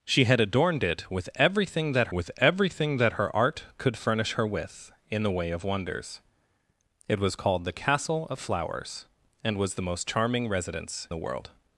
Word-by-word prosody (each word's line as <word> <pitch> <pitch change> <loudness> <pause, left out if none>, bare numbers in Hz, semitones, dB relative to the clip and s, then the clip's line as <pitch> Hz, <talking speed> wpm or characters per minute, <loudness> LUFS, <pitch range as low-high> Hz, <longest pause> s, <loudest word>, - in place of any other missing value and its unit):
She 135 - +6
had 125 +1 +6
adorned 130 - +3
it - - -1
with 95 -1 -5
everything 165 -5 +3
that 120 -3 +3
with 90 0 -4
everything 160 -5 +3
that 115 -3 +4
her - - -1
art - - +2
could 130 -4 0
furnish 110 0 0
her 115 - +1
with 105 -2 -7 0.2
in 105 -1 -1
the 105 -2 +1
way 85 -2 -2
of 85 +2 -5
wonders. 100 -2 -5 0.9
It 105 - +1
was 100 -2 +1
called 90 -3 0
the 90 - -3
Castle 145 - 0
of 130 +1 -6
Flowers, - - -5 0.4
and 110 -3 0
was 100 -1 -1
the - - -4
most 90 -1 -4
charming 120 +1 +1
residence 95 -4 -4
the 85 - -7
world. 80 - -7
110 Hz, 185 wpm, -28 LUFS, 95-140 Hz, 0.9 s, She